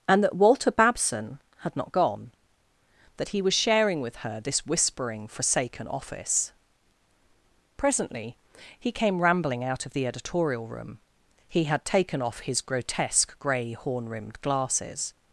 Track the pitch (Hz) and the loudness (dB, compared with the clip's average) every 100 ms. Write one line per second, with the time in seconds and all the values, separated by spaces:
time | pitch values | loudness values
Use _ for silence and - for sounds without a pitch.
0 | - 196 196 180 208 269 - - 226 240 | 4 4 4 6 6 6 2 6 4 4
1 | - 107 107 139 _ _ - 143 - 185 | -2 -2 -8 -14 _ _ -6 -6 0 2
2 | 151 104 117 _ _ _ _ _ _ _ | 2 0 -12 _ _ _ _ _ _ _
3 | - - - 202 190 - 233 220 214 165 | -20 -8 -4 0 2 2 4 4 4 0
4 | 120 - 117 110 123 - - 160 - - | -4 -6 -8 -6 -4 -4 -2 0 0 0
5 | 123 110 107 - 120 151 123 - 110 135 | -6 -6 -10 -4 0 0 -2 -8 -8 -8
6 | - - - - - _ _ _ _ _ | -8 -12 -2 -2 -2 _ _ _ _ _
7 | _ _ _ _ _ _ _ - 285 269 | _ _ _ _ _ _ _ -2 0 0
8 | - 120 110 - _ - - - 240 - | -4 -6 -10 -12 _ -20 -20 -6 -6 0
9 | 220 180 175 180 156 123 127 131 131 139 | 0 4 4 4 2 -2 -2 -4 -4 -2
10 | 127 120 - 175 160 120 113 117 110 117 | -2 -4 -4 0 0 -2 -6 -10 -12 -14
11 | _ _ _ _ _ 175 151 151 - 202 | _ _ _ _ _ 0 2 -2 2 2
12 | 180 143 120 - - 123 - 131 - - | 2 -2 -4 -4 -4 -4 -2 -4 -2 -4
13 | 147 - - - 147 127 117 117 143 123 | 0 0 -2 -4 -2 -2 -2 -6 -4 -4
14 | 117 113 110 - 143 139 131 - - 127 | -6 -8 -10 -6 -2 0 0 -2 -4 -8
15 | - _ _ | -10 _ _